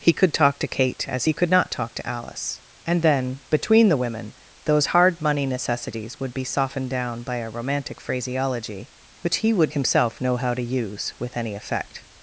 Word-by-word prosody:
He 170 - +7
could 180 -3 +3
talk 140 -2 +4
to - - -2
Kate 130 -1 0
as 130 - -2
he 155 - +3
could 175 +2 0
not 185 -1 +4
talk 115 0 -4
to - - -7
Alice; 120 -1 -5 0.2
and 170 0 +1
then, 135 -4 +2
between 220 +7 +6
the 155 - +4
women, 115 -3 -4 0.3
those 150 -1 +3
hard 175 -1 +5
money 145 -2 +1
necessities 120 -2 -4
would 130 -2 -4
be 130 -1 -4
softened 130 -1 -1
down 125 -2 -3
by 125 0 -5
a 115 -2 -4
romantic 135 +5 -4
phraseology 125 -5 -3 0.3
which 170 -1 +1
he 225 0 +2
would 160 -7 +3
himself 130 -5 +2
know 125 -1 +1
how 125 -1 -1
to 125 - -3
use 120 -5 -3
with 125 +1 -7
any 115 -4 -3
effect. 100 - -6
130 Hz, 195 wpm, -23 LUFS, 120-150 Hz, 0.3 s, He